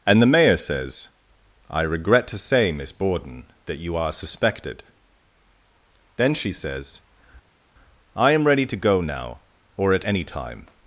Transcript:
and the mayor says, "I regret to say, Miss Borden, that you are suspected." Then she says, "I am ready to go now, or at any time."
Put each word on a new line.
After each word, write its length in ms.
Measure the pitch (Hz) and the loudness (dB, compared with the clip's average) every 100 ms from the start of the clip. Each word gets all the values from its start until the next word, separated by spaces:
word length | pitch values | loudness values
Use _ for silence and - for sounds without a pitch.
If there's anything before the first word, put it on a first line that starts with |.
and 160 | - 107 | 4 6
the 100 | 120 | 6
mayor 260 | 160 151 87 | 6 6 4
says, 520 | - 69 65 - - _ _ _ _ _ _ | 0 -4 -6 -10 -12 _ _ _ _ _ _
"I 120 | 80 | -4
regret 460 | 80 82 85 120 - | -2 -2 2 2 2
to 80 | 110 | -6
say, 320 | - 127 101 | 0 2 2
Miss 200 | 73 67 | -2 -8
Borden, 520 | - 98 87 65 62 - _ | -4 -2 -2 -6 -18 -20 _
that 120 | - 76 | -12 -8
you 180 | 85 | -6
are 160 | 82 80 | -4 -2
suspected." 720 | - 92 - 113 - 67 - _ _ _ _ _ _ _ _ _ _ _ _ _ | -4 -4 0 -2 -2 -12 -14 _ _ _ _ _ _ _ _ _ _ _ _ _
Then 180 | - 127 | 0 0
she 180 | 151 104 | 0 -4
says, 500 | 82 78 67 69 - _ _ _ - _ _ _ _ _ _ _ | -6 -6 -8 -10 -14 _ _ _ -20 _ _ _ _ _ _ _
"I 180 | - 127 | 0 2
am 140 | 156 147 | 4 4
ready 200 | 139 131 | 2 0
to 100 | 107 | 0
go 240 | 104 98 | 2 2
now, 380 | 80 67 62 58 _ _ _ - | 0 -6 -10 -14 _ _ _ -2
or 180 | 98 | 0
at 100 | 95 | 0
any 220 | 107 101 | 0 -2
time." 440 | 78 - 62 57 - _ | -4 -8 -10 -14 -18 _